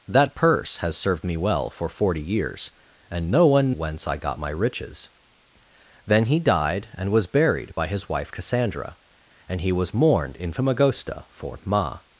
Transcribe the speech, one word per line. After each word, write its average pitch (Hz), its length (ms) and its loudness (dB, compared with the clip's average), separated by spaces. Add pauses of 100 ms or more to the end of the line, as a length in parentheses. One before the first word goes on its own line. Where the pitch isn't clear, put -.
That 135 280 4
purse - 420 0
has 85 200 -2
served 92 260 0
me 87 140 -2
well 85 320 0
for - 200 -6
forty 87 320 0
years, 78 500 -4 (380)
and 85 200 -4
no 151 160 4
one 139 300 4
whence 80 340 -4
I 71 100 -2
got 73 220 -4
my 73 100 -4
riches.' 78 600 -4 (960)
Then 110 200 4
he 147 160 2
died 90 540 0
and 98 180 -2
was 104 140 4
buried 135 500 0
by 80 120 -2
his 98 220 -6
wife 71 220 -4
Cassandra, 110 680 -4 (500)
and 92 140 -2
he 90 100 0
was 90 220 0
mourned 101 440 2
in 87 140 -4
Famagosta 131 760 0
for 65 340 -10
ma 92 380 -2 (180)